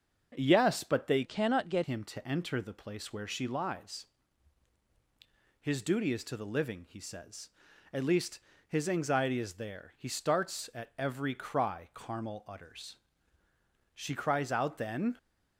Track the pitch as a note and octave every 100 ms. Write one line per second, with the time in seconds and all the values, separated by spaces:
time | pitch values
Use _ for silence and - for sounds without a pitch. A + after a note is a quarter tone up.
0 | _ _ _ - C3+ F#3 B3 - - C#3
1 | - C3+ B2 - A3 B3 F3 F3+ E3 A#2
2 | G#2 - B2+ C#3 - B2+ G#2+ G2 - G#2
3 | - G#2 G#2 - B2 C3+ F3+ G2+ G#2+ -
4 | - _ _ _ _ _ _ _ _ _
5 | _ _ - _ _ _ D3 C#3 A#2+ G#3
6 | F#3 A#2 - A2 G#2 B2 C#3+ F#2 E2+ G2
7 | - F#2 F#2 - - _ - - - C#3
8 | C3+ F3 E3+ - _ _ _ D#3+ D3+ F3+
9 | C#3 C3+ C3 B2 A2+ F2 A2 F#2+ - _
10 | C3 - - E3 F#3 - - A#2+ A#2 -
11 | C3+ B2+ C#3 B2+ - D3 A2+ F2 F2 -
12 | - A2+ A2+ G#2 - F#2+ E2+ - - -
13 | _ _ _ _ _ _ _ _ _ -
14 | - C3+ - C#3+ C3 A#2+ C#3+ D3+ A2 A#2
15 | A3 A#3+ _ _ _